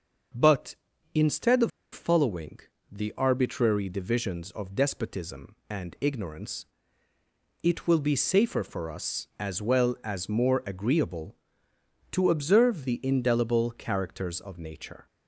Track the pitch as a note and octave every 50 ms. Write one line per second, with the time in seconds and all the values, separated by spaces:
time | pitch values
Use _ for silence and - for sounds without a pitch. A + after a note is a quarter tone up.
0 | _ _ _ _ _ _ - A#2+ C#3 D#3 D3 - - - - _ _ _ _ _
1 | _ _ _ D#3 D3+ D3+ - - - A3+ B3 A#3+ A#3 F3 _ _ _ _ - -
2 | - - E3+ E3 D3 A#2 F#2 E2+ D#2+ - - - - _ _ _ _ _ - G2
3 | G#2 G#2 - - C3 C3 B2+ B2+ B2+ A#2+ - - B2 A2+ G#2+ G#2 G2 F#2+ F2+ G2
4 | F2+ F#2+ A#2 A#2+ - G2+ F2+ E2+ E2+ - - - G2+ F#2 G2 A2 C#3 C#3 - _
5 | - - - B2 F2 E2+ D2+ C#2 C2+ - - _ _ _ G#2+ G2 F2+ F2 - _
6 | C#3+ D3 C#3+ A#2 G2 D#2+ D2+ D#2+ G#2 - - - - _ _ _ _ _ _ _
7 | _ _ _ _ _ _ _ _ _ _ _ _ - F3 E3+ - - - E3+ D#3+
8 | C#3 D3 C#3+ - - - - F#3+ A#3 - - A#2+ G2 - - F#2 E2 D#2+ D#2 F2+
9 | - - - - - _ _ - G#2 G2+ F2+ F#2 G2+ A2 B2+ B2+ B2 B2 A#2+ -
10 | - A2+ G2+ F#2 F2 - G#2+ A2+ B2 C3 B2+ C3 - G2+ F#2+ F#2 G2+ A2+ D3 E3+
11 | A#2+ E2+ E2+ E2 D#2+ G2+ - _ _ _ _ _ _ _ _ _ _ _ _ _
12 | _ _ - F#3 F#3 F3+ E3+ D3+ C#3 D3 F#3+ A3 B3 B3 A3 E3 B2+ C3 A#2+ -
13 | - C3 C3+ C3 A#2+ B2 A#2+ A#2+ A#2+ A2+ A#2+ A#2 A#2 A#2+ - - - - G#2+ F#2+
14 | F#2+ F2 _ - F#2+ F2 E2+ - - G#2 F2+ F2 E2 D#2+ D#2+ - - - D2+ -
15 | - _ _ _ _